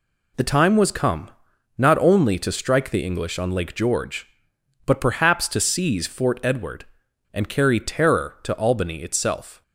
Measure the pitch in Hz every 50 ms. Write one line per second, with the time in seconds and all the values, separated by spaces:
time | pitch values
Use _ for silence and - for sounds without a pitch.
0 | _ _ _ _ _ _ _ - 120 - - 139 160 185 220 214 202 - - -
1 | - 123 87 78 95 - - _ _ _ _ _ _ _ _ - 127 147 156 -
2 | 131 165 196 202 151 107 95 87 - 98 90 - - - 131 135 135 - - 95
3 | 69 92 90 85 85 87 - - 90 90 92 92 87 85 - - 107 120 117 78
4 | 62 58 - - - _ _ _ _ _ _ _ _ _ _ _ _ - 135 -
5 | - 127 - - 165 165 175 - - - - 107 - - - - 185 165 110 87
6 | 80 - - - 127 127 - - - 123 131 123 92 73 62 - - - _ _
7 | _ _ _ _ _ _ - 101 107 - - - 139 139 123 107 - - - -
8 | 156 165 123 85 71 71 - _ - - 104 - 107 117 127 107 90 85 80 73
9 | 78 87 - - - 113 85 - - - - _ _ _